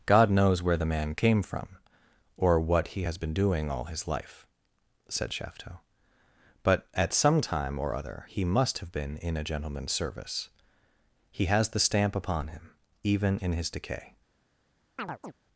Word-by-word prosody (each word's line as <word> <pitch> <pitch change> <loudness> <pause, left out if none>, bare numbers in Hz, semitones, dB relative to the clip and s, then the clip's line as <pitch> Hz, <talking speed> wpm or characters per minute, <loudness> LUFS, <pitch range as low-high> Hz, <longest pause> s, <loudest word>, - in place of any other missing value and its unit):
God 105 +1 +8
knows 95 -2 +5
where 90 -1 +3
the 80 - -1
man 75 -1 -1
came 110 +2 +4
from, - - -9 0.6
or 85 -3 +5
what 85 +1 +2
he 95 - -5
has 85 0 -3
been 80 -4 -5
doing 90 -6 +1
all 70 0 -4
his 80 -2 -6
life,' - - -6 0.6
said - - -3
Shafto,' - - -8 0.8
but - - +4
at - - +1
some 150 +2 +6
time 70 - -3
or 70 0 -2
other - - -9
he 95 - -3
must 125 +9 +2
have 85 - -11
been 75 -1 -5
in 85 -2 -4
a 75 - -4
gentleman's 75 -3 -4
service. - - -4 0.8
He - - -1
has 110 +2 +3
the 110 - -3
stamp 105 0 +4
upon 80 -6 -3
him 80 +1 -16 0.3
even 100 -1 +2
in 90 -2 -2
his 85 0 -2
decay.' - - -9
85 Hz, 160 wpm, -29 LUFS, 80-100 Hz, 0.8 s, God